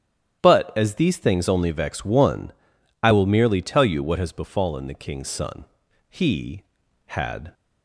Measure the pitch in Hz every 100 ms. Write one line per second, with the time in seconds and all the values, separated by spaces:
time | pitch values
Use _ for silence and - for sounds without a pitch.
0 | _ _ _ _ 180 139 - 110 107 -
1 | 165 - 123 90 90 92 87 78 73 -
2 | 95 123 113 52 50 _ _ _ _ _
3 | 113 107 95 107 120 98 - 147 127 76
4 | 71 85 87 - 80 - 90 69 65 71
5 | - 69 67 - 78 - - _ _ _
6 | _ - 170 80 60 95 _ _ _ _
7 | _ - 62 55 80 _ _ _